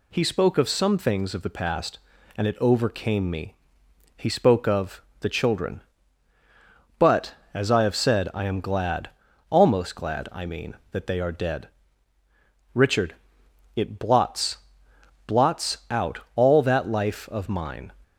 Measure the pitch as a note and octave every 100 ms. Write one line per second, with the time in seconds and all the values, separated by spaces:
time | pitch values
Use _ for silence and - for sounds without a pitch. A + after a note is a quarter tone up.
0 | _ - E3 - F#3 F3 C3+ - G3 G3+
1 | - G2+ F#2+ F#2+ F2 - E2+ D#2 - -
2 | _ _ _ - G#2+ G#2 B2+ A#2+ A#2 -
3 | A#2 G#2 F#2+ D#2+ E2 _ _ _ _ _
4 | _ _ A#2 - B2+ A#2+ A2+ G2+ F#2+ -
5 | _ _ G2+ - B2 G2+ E2 G2 _ _
6 | _ _ _ _ _ _ _ _ _ _
7 | E3 A2 - - _ G2+ G#2 A#2 G#2+ -
8 | - G#2+ F2 F#2+ G2 F#2+ F#2+ F#2+ F2 D#2+
9 | - _ _ _ _ E3 G3 F#2+ F2+ -
10 | E2+ D#2 - - F2 E2 D#2 - _ G2
11 | - F#2 F2 E2 F2 D2 - _ _ _
12 | _ _ _ _ _ _ _ A#2 C3+ -
13 | F2 - _ _ _ _ _ - G#2 G#2
14 | G#2 B2 - - - - _ _ _ _
15 | _ _ - A2 C#3+ - - - _ A#2
16 | F2+ - - - C3 D3+ C3 C3 G2+ G#2+
17 | G#2 - - G#2+ F#2 F#2 D#2 B1 F2 -
18 | _